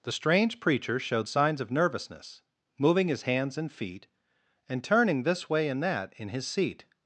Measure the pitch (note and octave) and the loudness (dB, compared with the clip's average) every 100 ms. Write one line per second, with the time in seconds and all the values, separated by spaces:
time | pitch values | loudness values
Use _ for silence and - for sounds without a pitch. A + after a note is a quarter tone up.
0 | - - D#3 F3+ A3+ A#3 F3 C3 - B2 | -6 -2 2 4 4 0 0 0 0 -4
1 | - A#2 A2 C#3+ D3 D3 G#2+ C3+ F3 - | 0 -2 0 2 2 0 -2 0 0 -2
2 | - D#2 - - _ _ _ - C#3+ F3 | -10 -16 -18 -20 _ _ _ 0 2 4
3 | F#3 C3 - B2+ C3+ C#3+ D#3+ - G2 F#2 | 2 -2 0 0 -2 -6 -10 -8 -10 -10
4 | - _ _ _ _ _ _ B2+ - A3 | -18 _ _ _ _ _ _ -6 2 4
5 | A3+ C#3 B2+ F3+ - D#3 D3+ C3 F3 B2+ | 4 2 0 -2 0 0 0 -2 -2 -4
6 | F#2+ - G#2+ B2 B2+ - D3+ F2 - _ | -6 -10 -8 -6 -4 -2 -2 -4 -18 _